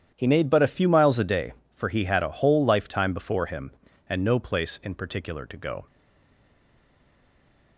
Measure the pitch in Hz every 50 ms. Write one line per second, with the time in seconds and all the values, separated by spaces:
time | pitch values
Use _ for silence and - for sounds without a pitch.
0 | _ _ _ _ 127 123 143 160 165 131 156 151 147 135 - - 185 180 165 156
1 | 151 147 120 117 104 87 101 87 65 62 - - _ _ _ _ - 92 90 110
2 | 95 92 98 92 85 76 - - - 143 151 151 143 117 107 104 - - - 98
3 | 95 95 90 87 - - 107 95 85 - 82 71 67 67 - _ _ _ _ _
4 | _ _ 98 92 95 110 123 123 - - 104 87 82 - - - - 101 90 -
5 | 95 87 - 101 90 - 82 76 64 - - 80 - 69 60 50 - _ _ _
6 | _ _ _ _ _ _ _ _ _ _ _ _ _ _ _ _ _ _ _ _
7 | _ _ _ _ _ _ _ _ _ _ _ _ _ _ _